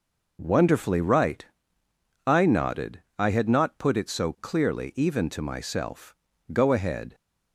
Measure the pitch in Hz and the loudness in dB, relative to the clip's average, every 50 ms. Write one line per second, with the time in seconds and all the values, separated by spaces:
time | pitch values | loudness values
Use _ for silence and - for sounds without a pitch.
0 | _ _ _ _ _ _ _ - - 80 95 143 175 165 160 120 - - 92 87 | _ _ _ _ _ _ _ -12 -2 2 4 4 6 4 4 0 2 0 0 0
1 | 85 85 120 156 127 82 71 _ - _ _ _ _ _ _ _ _ _ _ _ | 2 2 2 2 2 0 -4 _ -16 _ _ _ _ _ _ _ _ _ _ _
2 | _ _ _ _ _ 135 143 170 190 180 117 85 69 64 - - 67 - - - | _ _ _ _ _ 2 2 4 4 4 4 2 2 -2 -4 -6 -8 -10 -10 -18
3 | _ _ _ - 104 107 98 113 113 107 117 135 160 160 _ _ - 143 120 113 | _ _ _ -2 -2 0 2 0 2 2 2 2 2 0 _ _ -2 0 0 0
4 | 92 - - - 92 82 78 _ - - - 165 147 104 67 60 64 69 _ 123 | -4 -6 -6 -4 -4 -4 -4 _ -12 -4 -2 0 0 0 -2 -4 -8 -8 _ -2
5 | 147 180 147 123 85 78 - - 78 71 64 64 - - - 90 65 57 - - | -2 -2 0 -2 -2 -2 -4 -6 -6 -6 -6 -8 -10 -6 -6 -6 -6 -6 -10 -14
6 | - - _ _ _ _ _ _ _ - 80 113 131 139 131 107 95 92 69 57 | -20 -20 _ _ _ _ _ _ _ -4 0 2 2 4 2 2 0 -2 -4 -4
7 | 57 60 - _ _ _ _ _ _ _ | -8 -14 -18 _ _ _ _ _ _ _